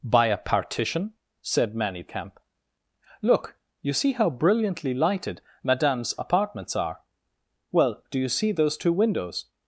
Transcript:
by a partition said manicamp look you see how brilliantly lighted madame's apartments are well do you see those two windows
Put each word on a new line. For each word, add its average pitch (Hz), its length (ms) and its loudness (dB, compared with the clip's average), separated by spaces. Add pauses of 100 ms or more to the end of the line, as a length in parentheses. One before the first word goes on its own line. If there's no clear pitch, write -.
by 117 240 4
a 104 100 2
partition - 760 -2 (300)
said 113 320 0
manicamp 95 640 -6 (800)
look - 360 0 (260)
you 139 100 -2
see 269 200 0
how 202 180 2
brilliantly 175 640 0
lighted 147 460 -2 (200)
madame's 131 560 0
apartments 180 600 -2
are 85 240 -4 (720)
well 139 360 2
do - 80 -4
you 131 120 0
see 214 240 -2
those 156 240 0
two 170 160 0
windows 165 540 -2 (200)